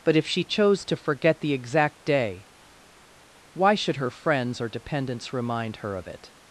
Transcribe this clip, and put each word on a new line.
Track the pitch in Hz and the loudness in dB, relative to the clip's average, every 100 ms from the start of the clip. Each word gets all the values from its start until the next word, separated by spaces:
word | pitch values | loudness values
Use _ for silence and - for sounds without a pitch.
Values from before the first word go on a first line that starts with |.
But | - | 4
if | 156 - | 2 2
she | - | -4
chose | 165 - 202 196 | -2 2 4 4
to | - | 0
forget | 160 - 143 165 151 | -4 -2 2 2 2
the | 151 | 0
exact | 139 123 151 147 - | -2 0 2 2 -2
day, | - 143 113 92 - - - - - - - - - - - | 0 0 0 -6 -16 -20 -20 -20 -20 -20 -20 -20 -20 -20 -18
why | 160 190 | 2 2
should | 208 - 143 | 4 0 -2
her | 127 | -4
friends | - 165 143 123 123 | -2 0 0 0 -4
or | 117 | -6
dependents | 117 - 147 131 120 - | -8 -6 -4 -4 -6 -6
remind | 131 120 117 113 104 | -6 -4 -4 -4 -6
her | 107 | -6
of | 95 87 | -6 -8
it? | - - - - | -16 -18 -20 -20